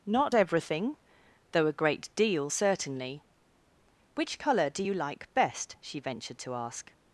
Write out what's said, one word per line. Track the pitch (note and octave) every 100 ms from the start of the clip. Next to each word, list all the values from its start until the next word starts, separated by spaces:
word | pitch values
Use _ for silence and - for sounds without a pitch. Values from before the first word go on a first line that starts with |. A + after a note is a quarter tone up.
'Not | - A#3 C#4+
everything; | A#3+ F3+ E3 - D#3 A3+ D4+ _ _ _ _ _
though | E3+ D#3
a |
great | D3 D#3 - - -
deal, | A3 E3 C#3+
certainly.' | - G3+ G3 D3 C3 B2+ C#3+ _ _ _ _ _ _ _ _ _
'Which | - E4 -
colour | D4+ A3+ C#3+
do | E3+
you | G3
like | F#3+ C#3+ - -
best?' | C4 E3+ - - -
she | - D3+
ventured | C3+ A#2 - B2+
to | C3
ask. | B2 A#2+ - - _ _